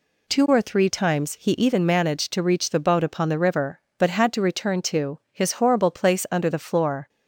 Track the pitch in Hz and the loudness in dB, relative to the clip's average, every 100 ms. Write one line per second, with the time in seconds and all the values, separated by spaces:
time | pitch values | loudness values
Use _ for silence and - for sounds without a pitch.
0 | _ _ _ - 285 254 - 202 190 - | _ _ _ 2 4 4 2 2 2 2
1 | 180 151 147 - - - 247 226 170 175 | 0 0 -2 -4 -2 2 2 2 2 2
2 | 165 147 - - 175 180 - 165 156 175 | 0 -2 -4 -2 0 0 0 0 2 0
3 | 160 - 160 156 180 170 139 - _ _ | 0 -2 -2 0 0 0 -4 -8 _ _
4 | 180 180 233 226 185 - 208 185 - 165 | -2 2 0 2 -2 -2 -4 -4 -2 -2
5 | 143 151 _ - 190 - 240 247 185 - | -4 -8 _ -4 -4 0 2 2 0 2
6 | 185 185 - 180 165 156 - 175 156 135 | 0 0 -2 -2 -2 -4 -2 0 0 -4
7 | 135 _ | -10 _